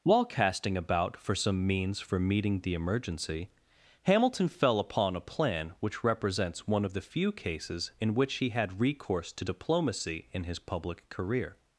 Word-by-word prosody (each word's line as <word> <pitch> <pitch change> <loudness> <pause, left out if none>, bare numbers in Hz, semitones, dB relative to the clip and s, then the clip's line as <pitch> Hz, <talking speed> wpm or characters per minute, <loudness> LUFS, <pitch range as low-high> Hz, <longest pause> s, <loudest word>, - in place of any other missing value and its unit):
While 220 +8 +7
casting 95 - +1
about 85 -3 0
for 105 - -2
some 95 -1 +1
means 95 +1 +1
for 95 - -2
meeting 100 +1 +2
the 90 0 -2
emergency, 85 -2 -3 0.5
Hamilton 210 0 +5
fell 120 -8 +3
upon 95 -2 +1
a 85 - -5
plan 80 +1 -1
which 105 +5 -4
represents 105 -5 0
one 105 -1 +2
of 100 -2 -2
the 95 - -3
few 185 - -1
cases 85 - -4
in 110 -1 +1
which 135 +2 +3
he 130 -1 0
had 105 -5 -1
recourse 140 +4 0
to - - -7
diplomacy 150 - -1
in 90 -1 -4
his 85 -1 -5
public 85 +1 -7
career. 110 +4 -3
100 Hz, 170 wpm, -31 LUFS, 90-125 Hz, 0.5 s, While